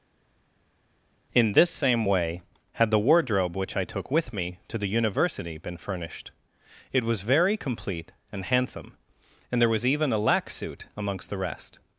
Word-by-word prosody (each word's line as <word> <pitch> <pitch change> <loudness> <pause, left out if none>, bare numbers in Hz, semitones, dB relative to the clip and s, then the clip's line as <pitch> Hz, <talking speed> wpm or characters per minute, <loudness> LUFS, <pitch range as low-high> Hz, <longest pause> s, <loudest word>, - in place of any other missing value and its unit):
In 115 -4 +4
this 175 - +7
same 120 -6 +3
way 90 -3 0 0.3
had 115 -1 +2
the 105 - +5
wardrobe 110 - +3
which 95 0 -4
I - - +1
took - - -7
with 145 -5 0
me 90 -2 -4
to 115 - -4
the 100 -1 -2
university 100 -6 0
been 85 +2 -8
furnished: 90 -5 -7 0.6
it 130 -3 +2
was 115 -4 0
very 165 - +3
complete 100 - -5 0.2
and 95 -2 -6
handsome, 125 0 0 0.6
and 120 - +1
there 115 -1 +5
was 110 +2 +1
even 145 0 +2
a 110 - +2
lac 105 - +2
suit - - -5
amongst 100 -3 -4
the 100 - -4
rest. 95 -2 -6
110 Hz, 165 wpm, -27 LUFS, 95-125 Hz, 0.6 s, this